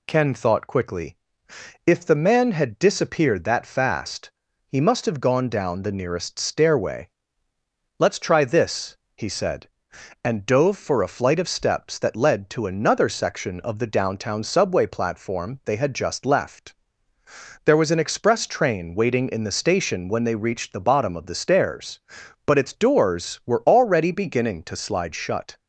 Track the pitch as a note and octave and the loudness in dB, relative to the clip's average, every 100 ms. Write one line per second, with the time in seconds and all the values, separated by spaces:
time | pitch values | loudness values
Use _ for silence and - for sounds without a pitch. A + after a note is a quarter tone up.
0 | - D#3 D3 A#2+ A#2 G#2+ - C3 - F#2 | 0 2 2 0 0 0 0 -2 -2 -6
1 | D#2+ _ _ _ _ - - _ - E3+ | -8 _ _ _ _ -20 -20 _ 2 2
2 | - D3+ E3+ A#3+ B3 D#3+ C3+ G#2 F#3+ - | 2 2 4 4 2 0 -2 2 2 2
3 | E3+ - D3 G2 E2 A#2 - - C3 D#2 | -4 2 2 2 0 -2 -2 -2 0 -2
4 | - - - _ _ _ _ C3+ E3 B3 | -6 -14 -18 _ _ _ _ 0 2 2
5 | - D3 B2+ B2+ B2+ G#2+ F#2 F2+ G2 G2 | -2 0 0 0 -2 -2 -4 -4 -4 -6
6 | F2+ F2 - - - - D#3+ D3 E2+ B1 | -4 -6 -8 -8 -8 2 2 2 0 -6
7 | F2 _ _ _ _ _ _ _ _ _ | -12 _ _ _ _ _ _ _ _ _
8 | F3 - - D#3+ C#3 E3 G2+ - - _ | 0 0 2 2 4 2 2 -2 -12 _
9 | _ - G#2+ - F#2 C#2 - _ _ - | _ -10 -8 -4 -6 -6 -12 _ _ -20
10 | - - - A2 G2 C3 F3+ G3 - C3+ | -20 -6 -4 -4 2 4 4 0 -2 0
11 | F2+ - B2 E3 F3 - B2 E2+ - - | 0 0 2 2 -2 -2 -2 -2 -6 -4
12 | A#2 A2 D3 A2+ G2 - G2+ F#2 C#3 A#3+ | -4 2 2 2 -4 -6 -6 0 0 2
13 | C3+ - F2+ - A2 F2+ - G#2+ A#2 G#2+ | 0 0 -4 -4 -8 -6 -8 -6 -2 0
14 | F#2+ G2 A#2 G#2+ A2 E3 G3 F3 G#2+ - | 0 -4 -6 -6 -2 0 2 2 0 -2
15 | F#2 E2+ - F#2 F2+ C3+ - G#2+ C#3+ A#2+ | -4 -4 -8 -6 -6 -8 -6 -2 -2 -2
16 | F#2 - B2 C#3 - - - _ _ _ | -4 -4 0 0 -2 -16 -20 _ _ _
17 | _ _ _ - - - - D3+ D#3 D#3+ | _ _ _ -20 -20 -2 2 4 4 0
18 | D3+ - G3 A3+ - - D3 G2+ E2+ F2 | -2 0 2 2 -2 -2 -2 -2 -4 0
19 | A#2+ B2+ B2+ A2+ G#2+ - - F#3+ - G2 | 2 2 -2 -4 -4 -2 0 0 0 -4
20 | F2+ A2+ A#2 A2+ A2+ A#2 - G#2 G2 C#3 | -2 -2 0 0 -2 -4 -8 -2 2 2
21 | A2 E2+ D#2+ E2+ - F3+ G2+ B1 - - | 0 -6 -8 -8 2 2 2 -4 -14 -18
22 | _ - - _ - C#3+ B2+ - A#3 C#4 | _ -20 -20 _ 2 2 0 0 2 4
23 | G#2 F2 - - - A#2 - A3 B3 E3+ | 2 0 -8 -12 -4 0 6 6 6 2
24 | E3 F3 G3 B2 A#2 E2+ - F#2 - G2 | 2 -2 -2 -2 -2 -4 -10 -10 -4 -4
25 | E2+ - - G#2+ - - | -4 -8 -6 -6 -8 -20